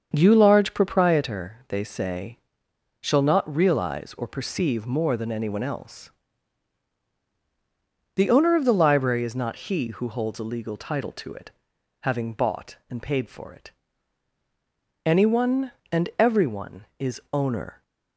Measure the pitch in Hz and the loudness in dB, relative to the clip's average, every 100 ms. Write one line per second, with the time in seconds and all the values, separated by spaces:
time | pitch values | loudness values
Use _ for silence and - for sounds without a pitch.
0 | _ 147 180 220 208 208 202 - 190 - | _ 4 6 8 8 6 4 0 0 2
1 | 180 160 135 101 87 110 _ 101 107 - | 4 2 0 -6 -8 -14 _ -6 -4 -6
2 | 95 90 104 120 _ _ _ _ _ _ | -4 -4 -8 -14 _ _ _ _ _ _
3 | - 143 143 180 - 143 185 131 90 71 | -2 0 2 0 0 0 2 2 -2 -6
4 | - - 113 - - - 170 117 113 135 | -10 -10 -8 -8 -8 -4 -2 -2 -4 -2
5 | 165 117 113 110 110 101 131 123 - - | -2 -2 -4 -4 -4 -4 -6 -8 -12 -20
6 | - _ _ _ _ _ _ _ _ _ | -20 _ _ _ _ _ _ _ _ _
7 | _ _ _ _ _ _ _ _ _ _ | _ _ _ _ _ _ _ _ _ _
8 | _ - 196 262 339 339 254 202 156 143 | _ 0 4 4 4 4 2 4 4 4
9 | 131 120 120 123 120 - - 185 117 107 | 2 0 -2 -4 -4 -6 -6 -4 -4 -6
10 | 120 117 110 104 110 120 113 107 - 147 | -6 -4 -6 -6 -6 -6 -8 -10 -6 -6
11 | 113 - - - - _ _ _ _ _ | -6 -10 -14 -14 -16 _ _ _ _ _
12 | 135 120 117 110 120 82 - - _ 120 | -4 -4 -6 -2 -2 -2 -14 -20 _ -10
13 | - 139 120 - 80 78 - _ _ _ | -4 -4 -4 -12 -16 -16 -20 _ _ _
14 | _ _ _ _ _ _ _ _ _ _ | _ _ _ _ _ _ _ _ _ _
15 | 160 170 214 233 247 262 262 _ _ 165 | 0 4 4 2 0 -2 -4 _ _ -2
16 | 175 - 233 214 147 104 98 98 - _ | -2 2 2 4 0 -2 -10 -16 -20 _
17 | 135 - _ 147 135 110 62 - _ _ | -6 -6 _ -2 -2 -2 -6 -14 _ _
18 | _ | _